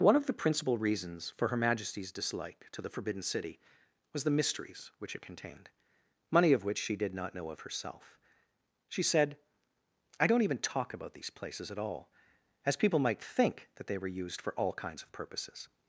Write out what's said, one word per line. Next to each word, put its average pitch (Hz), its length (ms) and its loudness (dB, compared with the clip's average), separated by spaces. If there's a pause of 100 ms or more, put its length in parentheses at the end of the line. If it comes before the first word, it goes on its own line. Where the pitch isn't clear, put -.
One 190 140 8
of 285 100 2
the - 80 0
principal 143 460 0
reasons 87 580 -2
for 113 120 2
Her 120 80 0
Majesty's 110 540 0
dislike - 600 -8
to - 100 -8
the 92 80 -6
Forbidden 101 320 -4
City 87 380 -4 (540)
was 139 100 -4
the 151 80 4
mysteries - 680 -2
which - 160 -8
it - 80 -10
contained, 90 480 -14 (600)
money 165 220 8
of 104 100 4
which 101 160 0
she - 160 -2
did 98 180 -2
not 92 220 -4
know 85 160 -6
of 78 100 -10
herself. - 580 -10 (680)
She - 140 -2
said: 147 340 4 (840)
"I 156 80 4
don't 233 140 6
even 160 180 2
talk - 360 -4
about 82 180 -8
these - 180 -12
places 87 400 -10
at 101 80 -6
all, 104 320 -6 (540)
as 143 140 2
people 180 200 4
might 123 240 2
think - 540 0
that - 120 -10
they 98 100 -2
were 92 100 -4
used 90 320 -4
for - 140 -6
all 101 180 0
kinds 82 300 -8
of - 100 -18
purposes." - 560 -10 (200)